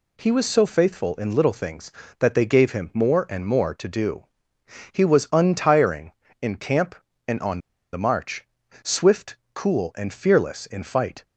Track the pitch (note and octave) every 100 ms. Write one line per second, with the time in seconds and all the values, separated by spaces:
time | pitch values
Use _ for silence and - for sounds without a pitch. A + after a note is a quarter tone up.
0 | _ _ A3 B3 B3 - G#3+ - F#3 -
1 | F#2 - G#2 A2+ D#3 G#2 E2+ D#2+ - -
2 | - _ B2 - A2+ C3 C3 A2 E2+ A2+
3 | A#2 E3 - F#2+ F#2 B2+ E2+ D2+ G2+ A2
4 | G#2+ - _ _ _ _ _ - - -
5 | F#3+ D3 - D#3+ F3+ F3 D#3 D3+ A2+ D2+
6 | D#2+ _ _ _ A#2 F#2+ - C#3 F3 -
7 | _ _ - A2+ G2+ F2+ _ _ _ F2
8 | A2 G#2+ - - _ _ _ - - -
9 | F3+ G#3 - - _ - G3+ C#3+ E2 -
10 | G2+ - F#3 F3+ D#2 - - G2 - C3
11 | G#2+ - _